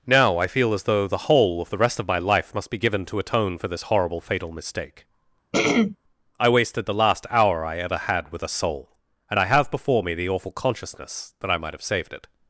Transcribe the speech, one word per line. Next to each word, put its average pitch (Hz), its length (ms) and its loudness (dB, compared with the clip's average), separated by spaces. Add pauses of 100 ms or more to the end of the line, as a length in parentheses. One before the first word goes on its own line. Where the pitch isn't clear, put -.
"Now 123 320 6
I 90 80 0
feel 120 260 0
as 98 100 -2
though 101 240 2
the 95 220 -4
whole 98 320 4
of 85 80 -8
the 104 80 -6
rest 117 220 2
of 101 80 -6
my 90 100 0
life 92 380 0
must 101 160 -6
be 110 80 -6
given 101 260 -2
to 104 140 -4
atone 95 400 -2
for - 80 -6
this 87 160 -6
horrible 90 360 0
fatal 90 320 -6
mistake. - 540 -10 (1300)
I 120 100 4
wasted 120 360 2
the 104 80 -2
last 104 360 2
hour 98 340 4
I 80 140 -6
ever 87 200 -4
had 87 360 -4
with 82 100 -8
a 80 60 -8
soul, 73 400 -4 (400)
and 104 100 2
I 92 80 4
have 135 240 2
before 127 320 0
me 85 140 -4
the 90 140 -4
awful 92 220 -4
consciousness - 880 -8
that 92 120 -6
I 87 60 0
might 78 160 -8
have - 100 -18
saved 92 300 -4
it. - 120 -16 (240)